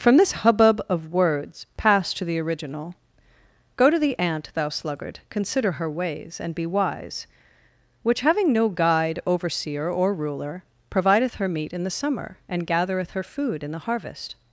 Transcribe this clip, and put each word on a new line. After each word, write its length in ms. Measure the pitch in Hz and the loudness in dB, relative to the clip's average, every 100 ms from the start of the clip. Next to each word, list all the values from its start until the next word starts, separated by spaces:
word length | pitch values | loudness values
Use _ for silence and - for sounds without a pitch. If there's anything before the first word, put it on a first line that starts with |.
From 160 | 240 269 | 8 8
this 140 | 381 | 6
hubbub 500 | - 226 214 220 214 - | 4 2 6 6 6 -2
of 240 | 175 160 | -4 0
words 540 | 180 175 147 147 - - - | 2 2 2 -4 -16 -16 0
pass 340 | 220 202 - | 4 4 2
to 100 | - | -6
the 140 | 170 165 | -4 -2
original 560 | 160 165 - 156 160 - _ _ _ _ _ _ _ - | -2 -4 -6 -8 -10 -14 _ _ _ _ _ _ _ 4
'Go 140 | 262 | 4
to 80 | 330 | 6
the 180 | 294 - | 0 0
Ant, 320 | 175 156 - | 0 -2 -4
thou 120 | - 151 | -4 -4
Sluggard, 520 | - 156 143 165 165 _ | -4 -6 -6 -10 -12 _
consider 440 | 202 202 269 220 | -6 -2 0 0
her 180 | 143 165 | -2 -4
ways, 500 | 151 180 156 - - | -4 -4 -6 -10 -8
and 140 | 170 | -6
be 100 | 165 | -4
wise: 600 | 170 196 180 - 85 - - _ _ _ _ _ _ _ | -2 0 0 -2 -12 -14 -16 _ _ _ _ _ _ _
which 200 | 226 240 | -2 2
having 300 | 269 359 370 | 2 4 4
no 160 | 226 226 | 4 2
guide, 520 | 175 170 160 160 160 - | 2 2 4 0 -2 -2
overseer, 600 | 180 170 - 156 147 160 | 0 -2 -4 -6 -4 -2
or 240 | 170 185 | 0 0
ruler, 480 | 185 151 143 143 175 _ _ _ | 0 -4 -4 -8 -10 _ _ _
provideth 460 | 190 185 208 254 | 0 4 4 2
her 120 | - 190 | -2 -2
meat 240 | 160 151 | -2 -4
in 120 | 180 | -4
the 80 | 185 | -4
summer, 480 | - 294 226 151 - - | -4 -2 -4 -6 -14 -6
and 180 | 175 | -6
gathereth 460 | 170 170 185 185 180 | 0 0 0 -2 -4
her 140 | 190 | -6
food 360 | 180 - 285 156 | -6 -4 -4 -4
in 120 | 147 | -6
the 60 | 160 | -8
harvest. 580 | 185 233 156 139 - - _ | -4 -4 -6 -12 -14 -16 _